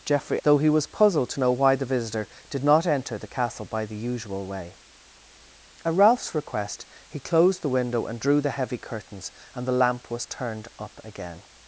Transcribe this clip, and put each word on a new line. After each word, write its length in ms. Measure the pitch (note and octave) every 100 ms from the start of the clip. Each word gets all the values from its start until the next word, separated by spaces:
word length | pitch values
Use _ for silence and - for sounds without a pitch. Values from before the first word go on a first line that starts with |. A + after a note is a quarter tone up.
Geoffrey 380 | - C#3+ - C3+
though 160 | D3+ D3
he 120 | D3+
was 160 | D3+ -
puzzled 440 | - G#3+ E3+ B2
to 100 | -
know 100 | B2+
why 240 | B2+ C3+
the 120 | C3+ B2+
visitor 420 | B2+ A2+ A2+ G#2+ - -
did 120 | C3+
not 240 | C#3+ D#3 F3
enter 320 | C#3 B2 A2+
the 80 | -
castle 400 | - A#2+ - G#2
by 180 | A2
the 120 | G#2+ G#2+
usual 500 | A#2 B2 G#2 G2 F#2+
way. 320 | F#2+ F2 - - - - - - - - - - -
At 100 | E3
Ralph's 400 | E3+ G#3 A#3+ -
request 520 | D#3 - A2+ G2+ - - - -
he 100 | C#3+
closed 420 | - E3 F3+ F#3
the 120 | C#3+
window 320 | B2+ B2 A#2 -
and 140 | A#2
drew 200 | C3+ D3
the 160 | C#3 A#2+
heavy 220 | B2 B2
curtains 540 | - A2 - G2 - - -
and 120 | B2+ B2+
the 120 | B2+
lamp 320 | B2 B2 -
was 160 | A#2+ -
turned 420 | - B2 A2 G#2+ -
up 220 | G#2 -
again. 400 | A2 G#2 F2 E2+ - -